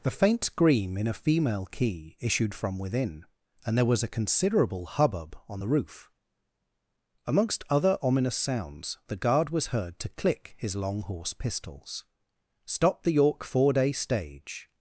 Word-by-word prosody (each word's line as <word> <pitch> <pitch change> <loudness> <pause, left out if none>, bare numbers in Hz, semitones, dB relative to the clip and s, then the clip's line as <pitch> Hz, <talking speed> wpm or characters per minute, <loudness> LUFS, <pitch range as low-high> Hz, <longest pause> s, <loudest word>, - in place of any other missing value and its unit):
The 130 - +1
faint 210 - +3
scream 115 - +3
in 105 - -2
a 115 - 0
female 140 -13 0
key 85 -7 -4
issued 115 -3 0
from 95 -1 -4
within, 95 -5 -4 0.4
and 110 - 0
there 125 - +5
was 120 -1 +3
a 115 - -2
considerable 110 - +1
hubbub 85 - 0
on 100 -1 -9
the 100 - -6
roof. 145 +1 -2 1.2
Amongst 210 +2 +1
other 190 +7 +3
ominous 130 -1 +2
sounds, 85 - -3
the 105 - -6
guard 145 - +2
was 160 -4 0
heard 90 -7 -4
to - - -5
click - - -2
his 105 -3 -4
long 100 +1 -3
horse 90 -5 -6
pistols. - - -7 0.6
"Stop - - +2
the 170 - +3
York 145 -1 +4
four 135 +2 +3
day 135 0 +3
stage!" 90 - -5
120 Hz, 160 wpm, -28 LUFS, 95-145 Hz, 1.2 s, there